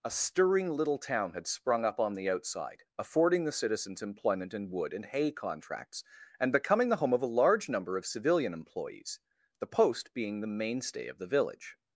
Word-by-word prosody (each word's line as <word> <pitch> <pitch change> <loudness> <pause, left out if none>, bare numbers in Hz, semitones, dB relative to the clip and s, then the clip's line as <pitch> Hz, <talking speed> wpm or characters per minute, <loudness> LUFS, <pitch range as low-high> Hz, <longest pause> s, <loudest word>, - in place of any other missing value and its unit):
A - - -4
stirring 185 -1 +3
little 150 -1 +1
town - - -2
had - - -9
sprung 115 -1 +1
up 110 - 0
on 105 -2 +1
the 95 0 -5
outside, 95 -1 -3
affording 170 +2 +3
the 150 - -1
citizens 100 -8 -2
employment 95 -3 -2
in 100 -4 -7
wood 90 - -3
and 105 - -7
hay 145 +8 0
contracts, - - -8 0.4
and 130 0 +2
becoming 205 - +4
the 225 - +5
home 145 -10 +1
of 125 - +4
a 125 -4 -2
large 200 - +5
number 95 0 -2
of - - -7
civilian 170 +4 +2
employees, 425 -4 -9 0.4
the - - -5
post 225 - +3
being 105 -3 -4
the 110 - -5
mainstay 115 - -4
of 470 - -11
the - - -8
village. - - -1
135 Hz, 190 wpm, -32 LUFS, -, 0.4 s, the